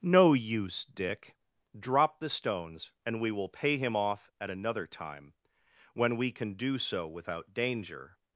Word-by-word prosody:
"No 180 -2 +9
use, 110 -7 0
Dick; - - -6 0.4
drop 145 +7 +4
the 155 - -3
stones, 85 - -3
and 115 -1 -3
we 115 - +1
will 100 -3 -3
pay 145 0 +2
him 125 -4 0
off 100 0 -1
at 100 - -5
another 100 +5 -3
time, 70 -1 -12 0.6
when 120 0 +2
we 125 +1 +1
can 110 -4 -6
do 130 +5 -1
so 85 -7 -1
without 85 +3 -9
danger." 120 -5 -3
115 Hz, 160 wpm, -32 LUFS, 95-125 Hz, 0.6 s, No